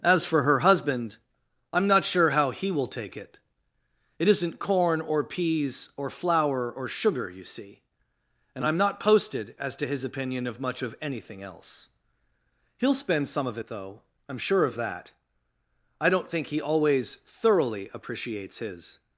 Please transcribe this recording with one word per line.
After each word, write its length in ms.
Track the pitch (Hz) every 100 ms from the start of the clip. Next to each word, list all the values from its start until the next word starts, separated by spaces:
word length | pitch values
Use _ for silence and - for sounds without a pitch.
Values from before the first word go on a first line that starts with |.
As 220 | 170 180
for 180 | - 160
her 160 | 131 135
husband, 580 | 170 180 135 127 113 - _ _ _ _ _
I'm 140 | 175
not 180 | 196 196
sure 280 | - 185 160
how 180 | 143 139
he 220 | - 196
will 160 | 160 123
take 280 | 127 104
it. 220 | 107 - - _ _ _ _ _ _ _ _
It 100 | 175
isn't 320 | 202 170 -
corn 400 | - 185 175 160
or 240 | 156 156
peas 640 | 131 - 170 160 139 - -
or 140 | - 139
flour 640 | - 175 165 151 131 120
or 160 | 117 127
sugar, 420 | - 220 143 98
you 140 | 92
see, 380 | 90 - 101 - _ _ _ _ _ _ _
and 100 | 127
I'm 120 | 139 165
not 220 | 202 190
posted 540 | 214 214 - 127 107 -
as 160 | 139 -
to 100 | 135
his 160 | 139
opinion 440 | 127 135 131 127 123
of 120 | 107
much 220 | 131 123
of 140 | 123 -
anything 420 | 151 123 - 98
else. 460 | 98 85 - - - _ _ _ _ _ _ _ _ _
He'll 160 | 262
spend 320 | 269 - 156 139
some 180 | 151
of 140 | 131 110
it, 100 | 107
though, 360 | 107 95 104 _ _ -
I'm 100 | 127
sure 260 | - 190
of 120 | 143 110
that. 360 | 113 90 - _ _ _ _ _ _ _ _ _
I 80 | 160
don't 220 | 185 -
think 180 | 170 143
he 120 | 151
always 560 | 143 160 151 139 113 - -
thoroughly 640 | - 226 196 127 104 98
appreciates 680 | 117 - 117 123 104 95 -
his 400 | 110 87 - - _